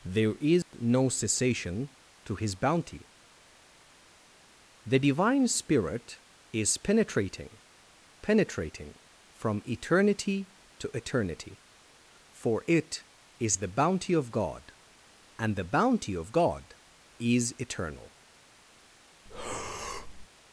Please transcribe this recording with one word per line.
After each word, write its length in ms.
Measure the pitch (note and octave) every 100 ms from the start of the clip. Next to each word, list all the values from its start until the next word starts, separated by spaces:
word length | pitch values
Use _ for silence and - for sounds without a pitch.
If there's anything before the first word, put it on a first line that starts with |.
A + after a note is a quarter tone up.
There 300 | F#2+ G2 A2 G#2+
is 360 | D3+ F3 - -
no 300 | A#2 B2+ C3
cessation 800 | - G#2+ - B2+ A#2 F2 F#2 C#3 - - -
to 80 | -
his 220 | G2+ G#2+
bounty. 540 | F#2+ C3 E3+ - - - - - - - - - - - - - - - - - - - -
The 140 | - C3+
divine 500 | C#3+ C#3 G#3 C#4 B3
spirit 760 | - - D3 D#2+ G#2+ - - - - -
is 280 | A2+ G#2 -
penetrating 800 | - A3 G#3 - G2 - C#2+ - - - - - - -
penetrating 760 | - G#3+ F3 - D#2+ - D2+ - - - -
from 320 | - A2+ G#2
eternity 840 | B2+ A#2 - F3 G#3 G3+ - G3 F#3+ - - -
to 100 | -
eternity 680 | A#2+ - B2+ F#2+ D2+ - G2 - - - - - - -
for 320 | - A#2+ G#2+ -
it 360 | E3 - - - - - -
is 200 | A2+ F#2+
the 100 | G2
bounty 460 | A2 D#3 F#3+ -
of 180 | E3 B2
God 400 | A2 F2 A#1+ - - - - - - - -
and 180 | A2
the 80 | G2+
bounty 520 | F2+ D3 A#3+ A#3+ -
of 160 | F2+ E2
God 420 | D#3+ D#3+ C#2+ C#2 - - - - -
is 340 | A#2 B2 A#2+ -
eternal. 520 | A#2 - E2+ C2 A1+ - - - - - - - - - - - - - - - - - - - - - - - -